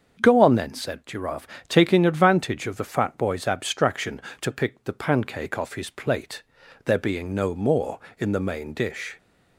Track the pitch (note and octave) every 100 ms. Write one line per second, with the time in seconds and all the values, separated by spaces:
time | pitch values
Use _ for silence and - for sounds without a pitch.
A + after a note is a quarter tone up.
0 | _ _ A#3 A#3+ F3+ A2+ D2+ - - D#2+
1 | - G#2 F2+ D2+ - - _ E3 E3+ F#3
2 | F3 D#3 F#3 F#3+ - G2+ A2+ G2 G#2 -
3 | A2 - G#2+ F#2 - F#2 - - C3+ -
4 | F#2 - - - - - B2 _ - -
5 | - C#3 A2 - D#2 - E2+ - F2+ -
6 | - A2+ - - _ _ - - - G2+
7 | G#2+ F2 F2 G2 G2 F2 A2 D3+ C#2 -
8 | - _ G#2+ G2 F#2+ D#2 D2+ D#2 A2+ -
9 | - - _ _ _